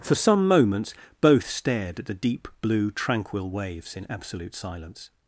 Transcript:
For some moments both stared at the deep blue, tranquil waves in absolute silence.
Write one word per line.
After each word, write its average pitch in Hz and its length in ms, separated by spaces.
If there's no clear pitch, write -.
For - 140
some 202 320
moments 110 480
both 151 260
stared 101 520
at - 80
the 107 80
deep 123 320
blue, 107 260
tranquil 104 600
waves 92 440
in 95 140
absolute 90 460
silence. 87 540